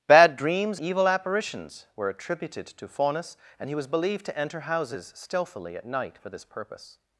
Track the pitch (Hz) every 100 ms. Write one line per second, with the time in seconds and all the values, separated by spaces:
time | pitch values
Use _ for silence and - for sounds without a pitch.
0 | - 151 170 127 143 180 214 202 160 185
1 | 190 185 185 202 214 104 76 - - -
2 | 98 95 - 170 156 - 90 - 101 -
3 | 143 156 170 - - - 131 147 131 160
4 | 180 202 - 151 147 165 147 165 135 127
5 | - - - 185 175 107 87 87 120 131
6 | 110 - 104 92 - - 104 - - -
7 | _